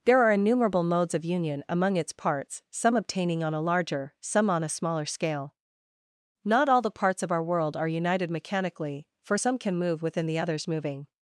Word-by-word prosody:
There 250 +1 +8
are 220 - +7
innumerable 210 -2 +4
modes 175 0 +1
of 165 -2 -1
union 165 -5 -2
among 185 +3 +2
its 165 -3 -1
parts, 145 -6 -4
some 230 +1 +3
obtaining 180 -6 -1
on 155 0 -1
a 155 - -2
larger, 160 -4 -1
some 210 -1 +2
on 170 -3 +1
a 155 - -4
smaller 165 -1 -2
scale. 150 -3 -3 0.9
Not 235 +7 +4
all 255 -1 +6
the 220 - -1
parts 190 -2 0
of 185 -1 -3
our 165 -1 +1
world 165 -2 -1
are 160 0 -1
united 175 +2 0
mechanically, 165 -4 -4 0.2
for 205 - 0
some 250 +5 +1
can 200 -6 -2
move 170 -2 -1
within 165 +1 -2
the 160 0 -1
others 165 +1 -2
moving. 145 -3 -4
170 Hz, 195 wpm, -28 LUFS, 160-190 Hz, 0.9 s, There